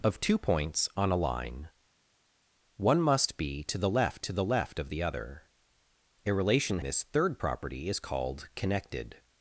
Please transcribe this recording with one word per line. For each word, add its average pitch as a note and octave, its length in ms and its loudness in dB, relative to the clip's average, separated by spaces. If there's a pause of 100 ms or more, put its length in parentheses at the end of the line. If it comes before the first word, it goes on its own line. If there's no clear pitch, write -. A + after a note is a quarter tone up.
Of G#2+ 160 2
two G#3+ 200 2
points D#2+ 580 0
on G2 140 4
a F2+ 40 4
line, B1+ 540 -2 (1080)
one B2+ 240 4
must D#3 380 2
be C#2+ 240 -2
to - 160 -4
the F#2+ 100 2
left A2+ 340 0
to - 160 -8
the G2 100 0
left G2 340 0
of C#2+ 120 -6
the D2+ 120 -4
other. C#2 420 -4 (800)
A G2+ 80 2
relation G2 480 2
this C#2 220 -2
third D#3+ 360 0
property C2 520 -4
is G2+ 100 -2
called C2 560 -4
connected. F#2+ 600 -4 (240)